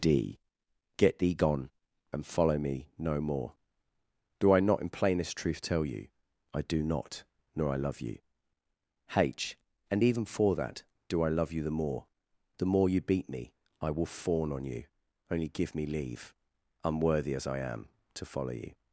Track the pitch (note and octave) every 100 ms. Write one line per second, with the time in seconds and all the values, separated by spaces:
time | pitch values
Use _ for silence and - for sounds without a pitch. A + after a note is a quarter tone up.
0 | E2 C#2+ G1+ - _ _ _ _ _ -
1 | G2+ - F2+ F2 D#2+ C#2+ C2 _ _ _
2 | _ C#2+ C#2+ - D#2+ D2+ D2 C2+ C#2 -
3 | D#2+ D2+ D2+ C#2+ A#1+ _ _ _ _ _
4 | _ _ _ _ G2 F#2+ G2 G2+ F2 -
5 | G2+ F2+ E2 - E2+ D#2+ - E2+ D2+ G#1+
6 | G1+ _ _ _ _ C#2+ D2 D#2+ D#2 D#2
7 | - - - _ _ - D2 C2+ C#2 B1
8 | A#1+ G1+ _ _ _ _ _ _ _ _
9 | _ G2+ D2 - - - _ _ _ G#2
10 | A#2+ A#2 G#2+ - G#2 D#2 B1 - _ _
11 | _ F2 D#2+ E2 D#2+ D#2+ D2+ D#2 D2+ B1+
12 | - _ _ _ _ - F#2 F#2+ F#2+ F#2
13 | - F#2+ - C2 A#1+ _ _ _ D#2 D2+
14 | E2 - - E2 D#2 C#2 C2+ A#1+ - _
15 | _ _ _ E2+ D#2+ - E2 D#2 D2+ D2+
16 | C2+ A#1+ - _ _ _ _ _ E2 D#2+
17 | D#2+ D#2 C#2+ C2+ C2+ C2+ C2 A1+ G#1+ _
18 | _ - - C#2 C2 A#1+ - - _